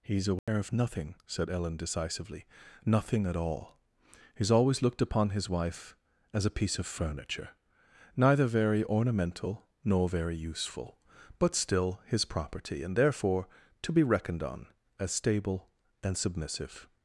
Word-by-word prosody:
"He's 100 Hz, -2 st, -1 dB
aware 100 Hz, +3 st, 0 dB
of 100 Hz, -2 st, -4 dB
nothing," 115 Hz, -9 st, -1 dB
said 85 Hz, -1 st, -3 dB
Ellen 85 Hz, -3 st, -3 dB
decisively. 80 Hz, 0 st, -5 dB, 0.4 s
"Nothing 110 Hz, 0 st, +3 dB
at 90 Hz, -1 st, -2 dB
all. 80 Hz, -3 st, -4 dB, 0.6 s
He's 105 Hz, -, +1 dB
always 130 Hz, +4 st, +6 dB
looked 120 Hz, 0 st, +2 dB
upon 105 Hz, -2 st, +3 dB
his 100 Hz, -1 st, -2 dB
wife 85 Hz, -2 st, -4 dB, 0.4 s
as 105 Hz, -1 st, +1 dB
a 105 Hz, -, +2 dB
piece 105 Hz, -4 st, 0 dB
of -, -, -4 dB
furniture, 75 Hz, -5 st, -5 dB, 0.6 s
neither 135 Hz, +2 st, +7 dB
very 110 Hz, -2 st, +3 dB
ornamental 105 Hz, -3 st, 0 dB, 0.2 s
nor 95 Hz, -3 st, +4 dB
very 85 Hz, -1 st, -2 dB
useful, 80 Hz, -1 st, -6 dB, 0.4 s
but 175 Hz, -1 st, +3 dB
still 90 Hz, -1 st, +1 dB
his -, -, +2 dB
property, -, -, -6 dB
and 90 Hz, +2 st, -6 dB
therefore 95 Hz, -10 st, +3 dB, 0.3 s
to 180 Hz, -, -3 dB
be 165 Hz, -1 st, +7 dB
reckoned 95 Hz, -, +1 dB
on -, -, -7 dB, 0.3 s
as 95 Hz, -3 st, -3 dB
stable 95 Hz, -5 st, 0 dB, 0.3 s
and 95 Hz, -2 st, -1 dB
submissive. 85 Hz, -7 st, -4 dB
95 Hz, 145 wpm, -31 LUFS, 85-110 Hz, 0.6 s, neither